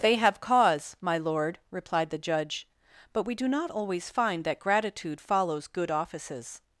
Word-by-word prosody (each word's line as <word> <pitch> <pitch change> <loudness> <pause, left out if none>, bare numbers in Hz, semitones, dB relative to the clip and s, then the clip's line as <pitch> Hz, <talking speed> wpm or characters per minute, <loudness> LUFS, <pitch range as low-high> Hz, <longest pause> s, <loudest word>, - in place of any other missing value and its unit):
"They 220 +2 +7
have 210 -3 +4
cause, 220 -12 +4
my 170 -2 0
lord," 160 +1 -1
replied 165 -3 -2
the 155 - -4
judge; 155 -1 -2 0.5
"but 220 - +1
we 240 +2 -4
do 260 +3 -2
not 300 +6 0
always 195 - -4
find 215 -9 +1
that 155 - -1
gratitude 195 -7 0
follows 175 -7 0
good 175 -2 -3
offices. 155 -6 -5
175 Hz, 170 wpm, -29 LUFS, 155-215 Hz, 0.5 s, They